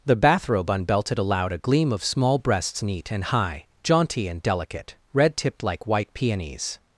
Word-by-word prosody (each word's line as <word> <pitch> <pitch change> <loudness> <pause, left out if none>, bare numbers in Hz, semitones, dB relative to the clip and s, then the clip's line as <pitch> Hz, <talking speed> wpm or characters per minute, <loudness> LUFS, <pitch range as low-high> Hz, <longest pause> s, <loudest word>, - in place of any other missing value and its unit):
The 130 -3 +5
bathrobe 145 - +3
unbelted 100 +1 0
allowed 95 -2 0
a 85 - -6
gleam 140 +1 +2
of 105 - -5
small 135 +1 +2
breasts 95 -7 -1
neat 100 -2 -5
and 100 -3 -3
high, 90 - -1 0.2
jaunty 160 - +2
and 85 -1 -9
delicate, - - -4 0.2
red 150 +2 +4
tipped 140 - -3
like - - -4
white 105 -1 -1
peonies. 95 - -4
105 Hz, 170 wpm, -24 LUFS, 95-135 Hz, 0.2 s, The